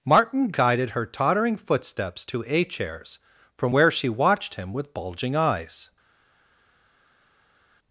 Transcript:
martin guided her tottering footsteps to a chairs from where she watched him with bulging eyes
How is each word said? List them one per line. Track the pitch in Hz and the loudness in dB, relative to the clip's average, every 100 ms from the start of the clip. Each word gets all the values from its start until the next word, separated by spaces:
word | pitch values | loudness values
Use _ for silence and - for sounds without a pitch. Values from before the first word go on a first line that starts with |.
martin | 131 170 226 262 254 | 6 4 6 0 0
guided | 151 123 123 127 | 2 2 2 0
her | 120 | -2
tottering | 113 - 139 190 233 | -6 0 2 2 0
footsteps | 214 - 135 - - 92 - | -2 0 -2 0 -6 -6 -8
to | - 120 113 | -8 -8 -2
a | 156 | -2
chairs | 180 - 90 80 - - _ _ _ - | -2 -4 -6 -8 -16 -20 _ _ _ -4
from | 127 | 2
where | 131 160 | 4 4
she | - 131 | 4 -2
watched | 110 156 202 - | 0 2 2 -4
him | - 92 | -10 -8
with | 117 139 | -8 -8
bulging | - 90 87 127 147 | -8 -8 -6 -4 0
eyes | 160 95 82 - - _ _ _ _ _ _ _ _ _ _ _ _ _ _ _ _ _ _ _ _ | 0 -2 -6 -14 -16 _ _ _ _ _ _ _ _ _ _ _ _ _ _ _ _ _ _ _ _